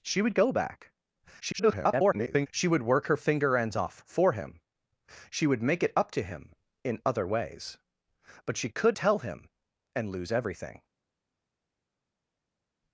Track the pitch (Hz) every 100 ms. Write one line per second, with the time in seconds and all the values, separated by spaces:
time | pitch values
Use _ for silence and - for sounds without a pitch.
0 | - 185 220 190 240 107 76 - - _
1 | _ _ - - - - 214 143 78 131
2 | 196 104 113 143 143 - 175 160 113 131
3 | - 143 - 151 143 127 113 104 87 -
4 | - - 185 107 67 - _ _ _ _
5 | _ - - - 156 123 120 175 147 -
6 | 208 143 87 78 - _ _ _ 127 110
7 | 131 113 92 107 78 60 - - _ _
8 | _ _ - - - 117 120 - 220 -
9 | 185 208 113 65 - _ _ _ _ 127
10 | 107 92 90 117 113 87 73 - _ _
11 | _ _ _ _ _ _ _ _ _ _
12 | _ _ _ _ _ _ _ _ _